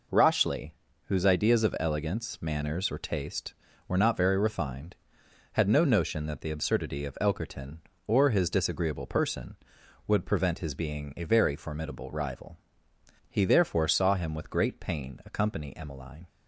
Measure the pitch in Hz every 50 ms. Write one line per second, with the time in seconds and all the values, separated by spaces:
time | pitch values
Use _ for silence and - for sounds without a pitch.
0 | _ _ 92 104 127 156 160 - - 80 71 64 58 78 _ _ _ _ _ _
1 | _ - 98 92 90 98 95 85 104 110 120 113 113 92 - - 80 80 76 76
2 | 73 78 92 117 - - - - - 78 76 76 73 76 78 90 92 - 76 71
3 | - - - 73 69 - - - _ - _ _ _ _ _ _ _ - 92 92
4 | 104 117 113 - 90 95 98 98 104 107 - - 80 67 64 69 76 87 - _
5 | _ _ _ _ _ _ _ _ _ _ _ - 98 95 113 147 170 147 117 95
6 | 80 - - 78 76 78 73 67 - 80 78 78 - - 110 95 82 69 71 71
7 | 71 71 - - 101 104 95 - 82 - - - 67 69 80 82 _ - _ _
8 | _ - 110 131 143 139 110 101 90 82 - 98 - - 82 73 85 80 73 -
9 | 67 - - - 156 - - - 60 - 104 _ _ _ - - - - - _
10 | _ - 104 101 92 - 104 87 92 90 85 - 92 78 69 - 85 76 76 73
11 | 73 71 71 - 85 78 110 113 95 78 71 - - 78 76 78 80 71 65 64
12 | 64 64 - 76 73 67 65 - - - - _ _ _ _ _ _ _ _ _
13 | _ - _ _ _ _ _ 104 98 90 123 165 170 - - 82 80 78 - -
14 | 92 95 98 92 87 80 78 78 76 - - 85 87 80 - _ - - 85 76
15 | 65 65 67 - - - - - 104 107 - 80 73 71 - - - 73 69 65
16 | 65 65 69 80 87 - _ _ _